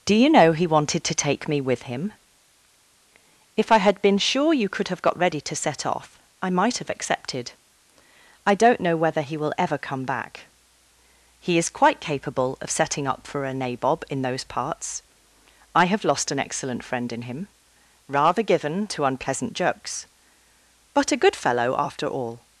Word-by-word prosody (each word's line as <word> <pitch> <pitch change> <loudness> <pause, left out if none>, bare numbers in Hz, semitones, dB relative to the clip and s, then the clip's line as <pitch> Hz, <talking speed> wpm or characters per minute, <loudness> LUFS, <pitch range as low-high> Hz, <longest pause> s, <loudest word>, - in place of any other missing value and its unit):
Do 200 - +4
you 260 +8 +7
know 165 - +9
he 170 +3 +1
wanted 155 0 +2
to 165 - 0
take 145 -3 0
me 145 -2 0
with 130 -3 -2
him? 140 - -7 1.4
If 220 +1 0
I 225 - +10
had 205 -2 +3
been 200 -1 +5
sure 275 - +3
you 250 -11 +2
could 200 +1 -4
have 180 -2 -7
got - - +2
ready 175 -3 +1
to 155 - -6
set 150 -2 -3
off, - - -6 0.2
I 185 - -2
might 185 +7 +1
have - - -12
accepted. - - -4 0.9
I 205 - +5
don't 230 +4 +5
know 170 -2 +1
whether 160 -1 +1
he 155 +2 -7
will 150 -1 -2
ever 175 -5 0
come 135 0 -7
back. 135 -1 -6 0.9
He 175 -2 +1
is 170 - +1
quite 295 +1 +4
capable 135 -3 -3
of - - -6
setting 155 -3 0
up 130 - -4
for 140 -1 -5
a 135 - -5
nabob 130 +5 -2
in 140 -3 -4
those 130 0 -3
parts. - - -6 0.7
I 170 - +8
have 215 +3 -1
lost 145 -7 +1
an 145 - -2
excellent 135 -1 -4
friend 120 -1 -5
in 115 +1 -8
him; 125 +11 -10 0.6
rather 145 +9 +3
given 190 -1 0
to 150 -8 -2
unpleasant 135 0 -3
jokes, - - -3 0.9
but 285 +1 +3
a 295 - 0
good 390 +1 +6
fellow, 120 +2 0
after 145 - -3
all." 115 -2 -7
155 Hz, 180 wpm, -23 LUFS, 135-195 Hz, 1.4 s, I